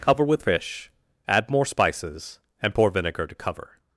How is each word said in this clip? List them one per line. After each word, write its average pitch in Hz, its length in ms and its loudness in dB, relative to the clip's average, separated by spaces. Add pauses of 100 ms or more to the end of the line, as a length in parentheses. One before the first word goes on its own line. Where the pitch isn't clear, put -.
Cover 139 240 4
with 151 160 2
fish, - 540 -2 (340)
add 107 220 2
more 139 160 2
spices, 80 720 -2 (240)
and 104 100 0
pour 107 200 4
vinegar 85 340 -2
to - 100 -16
cover. - 420 -10 (180)